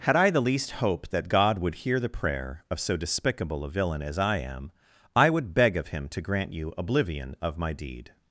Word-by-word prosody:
Had - - +5
I 195 +2 +7
the 145 - +3
least 135 +3 0
hope 100 -8 -2
that - - -3
God 100 +1 +5
would 85 -2 -4
hear 130 0 +2
the 120 -1 -3
prayer 70 0 -5
of - - -3
so - - 0
despicable 75 -2 -1
a 75 - -7
villain 85 -2 -2
as 75 0 -7
I 100 +1 +2
am 65 0 -10 0.4
I 150 - +9
would 160 - -1
beg 115 -2 +5
of 75 - -5
Him 75 -4 -7
to 80 - -6
grant 100 -4 -2
you 80 0 -7
oblivion 85 - -2
of 85 -2 -5
my 80 -1 -2
deed. 65 -5 -11
85 Hz, 225 wpm, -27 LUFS, 75-110 Hz, 0.4 s, I